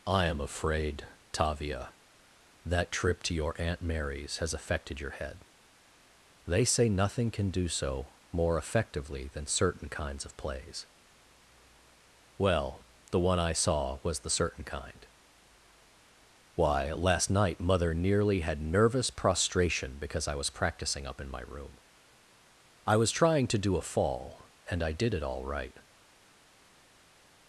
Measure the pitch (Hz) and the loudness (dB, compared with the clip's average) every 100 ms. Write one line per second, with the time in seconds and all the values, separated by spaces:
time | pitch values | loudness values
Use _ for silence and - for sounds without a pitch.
0 | - 95 85 73 71 - 82 78 76 73 | 2 2 2 0 -6 -4 -2 0 -2 -4
1 | - - - - 78 73 76 64 - - | -14 -20 -12 0 0 0 -6 -8 -10 -18
2 | - - - - - - 85 87 90 - | -20 -20 -20 -20 -20 -14 -2 -2 0 0
3 | 90 85 - 82 78 - 85 87 87 80 | 0 0 -2 -2 -2 -2 -4 -2 -2 -2
4 | 71 71 71 - 82 76 - 82 - 67 | -4 -6 -8 -6 -4 -4 -2 -4 -4 -8
5 | 69 - 69 - - - - - - - | -8 -8 -10 -12 -20 -20 -20 -20 -20 -20
6 | - - - - - 90 123 - 117 92 | -20 -20 -20 -16 0 2 2 4 4 4
7 | 101 - 117 - 98 92 87 - 69 67 | 2 0 -2 0 0 0 -2 -2 -2 -4
8 | 65 - - 87 85 82 - 113 110 - | -8 -16 -6 0 2 2 0 0 0 -6
9 | 73 69 67 73 76 - 92 - 73 - | -8 -8 -8 -8 -4 2 2 0 -10 -6
10 | 73 69 - - 76 65 65 - - - | -6 -6 -12 -8 -6 -6 -10 -14 -16 -20
11 | - - - - - - - - - _ | -20 -20 -20 -20 -20 -20 -20 -20 -20 _
12 | - - - - 98 80 67 - - - | -20 -20 -20 2 4 4 0 -8 -20 -20
13 | - 95 90 90 82 82 - 76 67 67 | -4 2 4 4 2 2 2 2 0 -4
14 | 87 - - - 87 - 73 69 71 - | -4 -4 -4 0 0 -2 -10 -10 -12 -18
15 | - - - - - - - - - - | -20 -20 -20 -20 -20 -20 -20 -20 -20 -20
16 | - - - - - - 78 69 69 78 | -20 -20 -20 -20 -8 0 2 2 -2 0
17 | 90 82 - 98 98 - 90 95 85 82 | 2 4 4 4 4 2 2 4 4 2
18 | 92 101 104 95 80 76 78 90 113 127 | 2 4 4 2 0 -2 0 4 4 4
19 | - - 104 90 - 92 90 - 69 69 | -2 2 2 4 2 4 2 2 -4 -8
20 | 73 82 76 73 69 - 87 - - 71 | -6 -4 -2 -2 -4 -2 -2 -2 -6 -4
21 | 67 - 69 64 60 65 - - - - | -6 -10 -10 -10 -10 -12 -14 -16 -20 -20
22 | - - - - - - - - - 107 | -20 -20 -20 -20 -20 -20 -20 -8 2 4
23 | 110 - 165 156 123 110 98 85 - - | 4 4 4 4 2 2 2 0 0 0
24 | 80 64 65 - - - - 87 80 80 | 0 -2 -8 -16 -20 -20 -6 -2 -2 0
25 | 113 92 69 65 65 71 64 - - - | 0 0 -2 -4 -4 -6 -6 -14 -20 -20
26 | - - - - - - - - - - | -20 -20 -20 -20 -20 -20 -20 -20 -20 -20
27 | - - - - | -20 -20 -20 -20